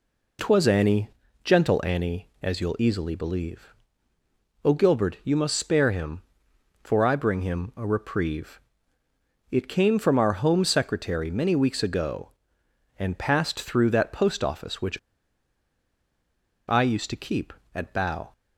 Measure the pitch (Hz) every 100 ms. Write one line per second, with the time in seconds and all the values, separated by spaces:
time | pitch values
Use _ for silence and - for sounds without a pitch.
0 | _ _ _ - - 202 156 101 104 104
1 | 107 _ _ _ - 180 156 98 87 87
2 | 87 87 - _ 92 90 87 - 117 95
3 | 80 85 80 90 85 85 - _ _ _
4 | _ _ _ _ _ _ 147 147 190 131
5 | 95 - - 147 151 - - 156 135 95
6 | 78 80 _ _ _ _ _ _ - 110
7 | 113 143 120 95 92 87 92 - 107 107
8 | - 104 82 76 - - _ _ _ _
9 | _ _ _ _ _ 127 - 180 196 220
10 | 165 131 110 95 151 175 185 147 - 104
11 | - 85 80 92 180 160 135 - 101 87
12 | 76 50 50 _ _ _ _ _ _ _
13 | 95 90 - 147 165 - - 120 117 113
14 | - - 196 - 69 - - - 95 -
15 | _ _ _ _ _ _ _ _ _ _
16 | _ _ _ _ _ _ - 117 127 110
17 | - - - 185 - - _ - 82 98
18 | 92 78 57 _ _